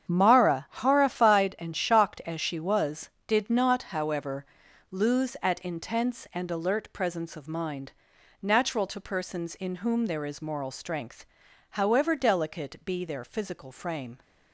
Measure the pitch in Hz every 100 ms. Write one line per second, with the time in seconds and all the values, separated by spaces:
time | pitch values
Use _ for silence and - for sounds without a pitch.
0 | - 175 202 254 185 135 - - 254 285
1 | 277 - 226 208 196 - 165 160 - 226
2 | 202 - - 165 - 165 170 208 151 151
3 | - _ - 214 208 240 254 247 - 160
4 | 151 147 139 139 - _ _ _ _ 185
5 | 220 254 262 - 185 180 180 170 - 226
6 | 247 233 - 180 175 170 170 214 - -
7 | 180 170 165 160 135 165 160 143 135 _
8 | _ _ _ _ 196 214 262 233 196 202
9 | - 190 180 175 170 - 185 180 220 233
10 | 226 156 147 147 156 147 135 - - 160
11 | 120 - - _ _ _ _ - 202 240
12 | 302 302 247 185 156 - 143 - - 180
13 | 170 139 123 - 196 175 135 - 175 160
14 | 123 139 _ _ _